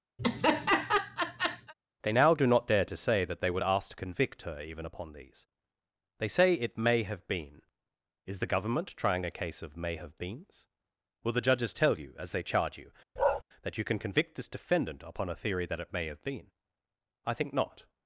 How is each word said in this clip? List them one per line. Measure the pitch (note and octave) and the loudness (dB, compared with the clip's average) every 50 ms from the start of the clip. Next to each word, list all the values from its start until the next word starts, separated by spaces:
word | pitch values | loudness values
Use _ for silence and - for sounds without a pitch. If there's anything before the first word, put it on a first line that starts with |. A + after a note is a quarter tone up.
| _ _ _ - - B3 - - G3+ D#4 D#4 - - - G4+ - - - G#4+ G4+ - - - - E4+ - - - F#4 E4 - - - - - _ _ _ _ _ - | _ _ _ -2 -2 -2 -2 2 2 2 2 2 2 2 2 2 2 0 0 0 0 -2 -4 -4 -4 -4 -2 -2 -2 -2 -2 -6 -16 -20 -20 _ _ _ _ _ -2
They | G#2+ G#2+ | 2 4
now | A#2+ C#3 D#3+ E3+ | 6 6 6 6
do | - C#3+ | 6 6
not | B2 A#2+ A#2 - | 6 6 6 6
dare | - G#2+ G2+ F2+ | 4 4 4 4
to | - F2+ | 2 -2
say | - - B2+ A2+ G2+ F2+ | -2 0 2 2 2 2
that | E2 F2 - | 0 -2 -2
they | - F#2 | 0 0
would | F2 F#2 | 0 2
ask | F#2 F#2 F#2+ G2 - - | 2 4 2 2 0 -4
to | - | -10
convict | - F#2+ F#2 F2+ - C3+ - - - - | -10 -10 -8 0 0 -2 -2 -2 -10 -10
her | E2+ D#2 D2 | -10 -8 -8
even | D2+ D#2+ D#2+ D#2+ D#2+ | -10 -10 -10 -10 -10
upon | D#2+ - - F2 D#2+ | -10 -10 -10 -12 -12
these. | D2 D2 C2 C2+ _ - - _ _ _ _ _ _ _ _ _ _ _ _ _ _ | -12 -16 -18 -18 _ -20 -20 _ _ _ _ _ _ _ _ _ _ _ _ _ _
They | _ A2+ | _ -4
say | G#2+ - - F#3 F#3 F3+ | -2 4 4 4 4 4
it | B2+ A#2+ A2+ _ | 2 0 -4 _
may | - A2+ A#2+ A#2+ A#2 G#2+ | 0 2 4 4 4 2
have | F#2 G#2+ F#2 _ | -2 -6 -8 _
been. | - G2+ F2+ D2+ C#2+ C#2+ C#2 _ _ _ _ _ _ _ _ _ _ _ _ _ | -4 -4 -4 -4 -8 -14 -20 _ _ _ _ _ _ _ _ _ _ _ _ _
Is | - G2+ F#2 | -10 -4 -4
the | - | -2
government, | F2+ G2 F#2+ F#2 A2 A#2+ D3+ F#3+ - - | 0 0 0 0 0 -2 -2 -2 -6 -8
trying | - - G#2+ F#2 F2+ F2+ | -2 0 0 0 0 -2
a | E2+ | -4
case | - - G2 E2 D#2 - | -6 -6 -6 -6 -6 -8
of | E2+ D2+ D2 | -10 -10 -8
may | E2+ E2+ E2+ E2+ | -6 -6 -4 -4
have | D2+ E2 E2 - | -6 -8 -14 -10
beens? | _ F2+ F2+ G#2 C#3+ F#3+ _ - - - _ _ _ _ _ _ _ _ _ _ _ _ | _ -8 -8 -8 -12 -14 _ -18 -20 -20 _ _ _ _ _ _ _ _ _ _ _ _
Will | A#2 | 0
the | A2 - | 0 2
judges | F#2+ B2+ C3 A#2+ A#2+ G#2+ - | 2 2 2 2 0 -4 0
tell | - D#3 D3 A2+ | 2 4 4 2
you, | D#2 C#2+ C2 B1 | 0 -4 -14 -10
as | C2 F2 F2+ | -10 -8 -4
they | - F#2 - | -4 -4 -4
charge | - - G2+ E2+ D#2 - | 0 0 0 0 0 -4
you, | - C2+ - _ - _ _ _ - C5+ C#5+ - - - _ - _ | -10 -18 -18 _ -20 _ _ _ 0 2 2 2 0 -8 _ -20 _
that | _ - - | _ -6 -4
you | - G#2+ | -4 -2
can | - A2 G#2 | -2 -2 -2
convict | - G#2 F#2+ D3+ E3+ - _ | -2 0 0 0 -2 -2 _
this | - A#2+ - | -10 -10 -8
defendant | - - - - F3+ F3 C3+ E2+ C#2 - | -10 -12 -2 0 0 0 0 -2 -6 -10
upon | - E2 - - G2 F2+ | -14 -12 -6 -6 -4 -4
a | E2 | -4
theory | - - A2 F#2+ F2+ F2 | -4 -2 -2 -2 -2 -2
that | E2+ F2 D#2+ | -2 -4 -6
it | E2+ _ | -6 _
may | F2 F2+ E2 | -4 -6 -4
have | D#2 D2+ - | -4 -8 -8
been. | _ C#3 C#3 G#2+ - _ _ _ _ _ _ _ _ _ _ _ _ _ _ _ _ | _ -8 -8 -8 -12 _ _ _ _ _ _ _ _ _ _ _ _ _ _ _ _
I | A#2+ | -6
think | A#2 - - C#3 | -2 -2 -4 -2
not. | C#3 C#3 G#2+ - - - - _ _ _ _ | 0 0 0 0 -4 -20 -20 _ _ _ _